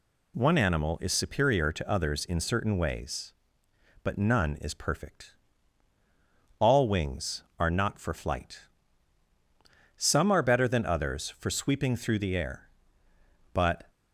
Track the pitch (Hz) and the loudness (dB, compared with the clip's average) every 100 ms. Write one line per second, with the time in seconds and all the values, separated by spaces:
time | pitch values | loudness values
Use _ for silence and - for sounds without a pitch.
0 | _ _ _ - 131 175 98 82 76 82 | _ _ _ 0 2 4 2 2 0 -2
1 | - - 92 - 139 98 76 - - 101 | -4 -4 -4 -2 0 2 0 -2 -2 0
2 | 78 73 - 85 - 117 110 98 78 58 | 0 -2 -2 -4 -2 -2 0 0 -2 -2
3 | 60 - - _ _ _ _ _ _ _ | -8 -12 -12 _ _ _ _ _ _ _
4 | 98 - 101 120 76 71 - - - 76 | -6 -2 2 2 0 -2 -8 -8 -6 -6
5 | 71 _ - _ _ _ _ _ _ _ | -8 _ -20 _ _ _ _ _ _ _
6 | _ _ _ _ _ _ 110 139 123 98 | _ _ _ _ _ _ 4 6 4 2
7 | 73 65 - - _ _ 85 90 101 - | 0 -6 -10 -10 _ _ 0 2 -2 -4
8 | - 80 82 65 - - - _ _ _ | -8 -6 -4 -6 -8 -20 -20 _ _ _
9 | _ _ _ _ _ _ _ _ _ _ | _ _ _ _ _ _ _ _ _ _
10 | - 147 196 185 127 120 127 120 104 82 | 2 4 4 4 4 4 4 2 0 0
11 | 71 67 - - - - - 139 135 120 | 0 -4 -8 -8 -6 -4 -2 -2 -2 -2
12 | - 107 98 90 67 - - _ _ _ | -2 -2 0 -2 -4 -8 -16 _ _ _
13 | _ _ _ _ _ - 87 - - _ | _ _ _ _ _ 0 0 0 -10 _
14 | _ | _